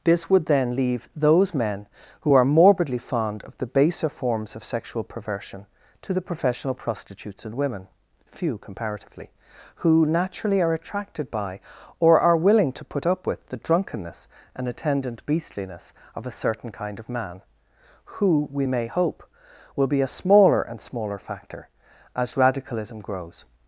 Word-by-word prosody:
This 165 0 +4
would 190 -4 +4
then 130 -5 +2
leave 125 -2 -1
those 160 +5 +4
men 105 -7 -2 0.3
who 145 - +3
are 130 -2 +8
morbidly 165 0 +6
fond 110 -4 -3
of - - -18
the 130 - -3
baser 145 +6 +2
forms 115 -7 -3
of - - -11
sexual - - -4
perversion 100 0 -8 0.3
to 190 - -4
the 185 - -1
professional 135 -6 -1
prostitutes 105 -4 -8
and 110 0 -9
women 120 -9 -3 0.4
(few 160 -9 -4
comparatively), 105 +1 -9 0.5
who 160 -1 +4
naturally 185 +4 +1
are 165 -1 +2
attracted 165 -3 -5
by, 100 -3 -5 0.4
or 165 -1 +7
are 170 0 +5
willing 190 -3 +4
to - - -9
put 145 +2 -6
up 185 +1 0
with, - - -4
the 130 - -6
drunkenness 120 - -2 0.3
and 130 - -5
attendant 130 -1 -3
beastliness 100 - -4 0.2
of - - -8
a - - -5
certain 115 +1 -1
kind 105 0 -8
of 115 +2 -14
man, 100 -7 -6 0.6
who 160 -8 +1
we 140 -1 -1
may 125 -3 -1
hope, 180 +9 -2 0.5
will 135 -2 +1
be 140 -1 +1
a 135 - +2
smaller 195 +7 +6
and 115 0 -8
smaller 105 -3 -4
factor, - - -11 0.5
as 125 +1 -1
radicalism 125 -4 0
grows. 90 -4 -9
130 Hz, 155 wpm, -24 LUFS, 110-165 Hz, 0.6 s, are